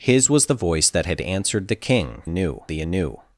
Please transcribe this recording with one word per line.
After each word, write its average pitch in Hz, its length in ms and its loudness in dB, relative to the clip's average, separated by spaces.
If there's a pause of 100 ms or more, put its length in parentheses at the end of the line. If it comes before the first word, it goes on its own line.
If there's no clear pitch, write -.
His 131 300 4
was 147 160 4
the 143 80 2
voice 85 340 0
that 82 160 0
had 80 160 -2
answered 95 460 -4
the 110 80 -2
king 82 480 -2
anu 82 420 -4
the 78 160 -6
anu. 80 380 -2 (180)